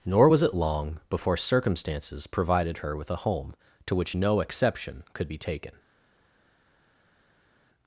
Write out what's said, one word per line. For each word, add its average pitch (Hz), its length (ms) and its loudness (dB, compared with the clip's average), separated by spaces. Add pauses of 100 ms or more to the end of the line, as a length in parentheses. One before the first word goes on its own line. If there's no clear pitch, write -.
Nor 104 260 6
was 156 160 6
it - 120 2
long 78 460 -2 (100)
before 90 260 0
circumstances 78 880 0
provided 85 520 0
her 76 180 -6
with 76 140 -10
a 87 60 -2
home 80 380 -4 (320)
to - 80 -2
which 90 220 -2
no 101 260 2
exception - 640 -2 (100)
could 76 160 -6
be 78 100 -8
taken. - 360 -8 (2250)